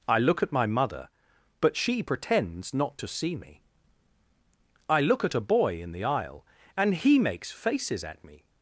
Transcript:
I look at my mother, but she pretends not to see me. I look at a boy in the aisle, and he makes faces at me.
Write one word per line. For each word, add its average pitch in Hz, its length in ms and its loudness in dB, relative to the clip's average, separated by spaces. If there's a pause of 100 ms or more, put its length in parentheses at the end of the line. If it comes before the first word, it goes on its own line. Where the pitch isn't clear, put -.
I 113 120 4
look 147 240 2
at - 80 -2
my 127 140 2
mother, 107 440 -2 (520)
but - 140 4
she 233 280 -2
pretends 110 720 -2
not 139 260 -2
to 104 100 -8
see 165 280 -6
me. 78 260 -16 (1300)
I 151 120 4
look 208 220 2
at 175 120 -2
a 113 60 2
boy 107 400 0
in 85 100 -8
the 90 120 -6
aisle, 101 420 -4 (300)
and 196 200 2
he 269 240 6
makes 104 320 -2
faces - 520 -4
at 80 200 -14
me. 76 220 -20 (160)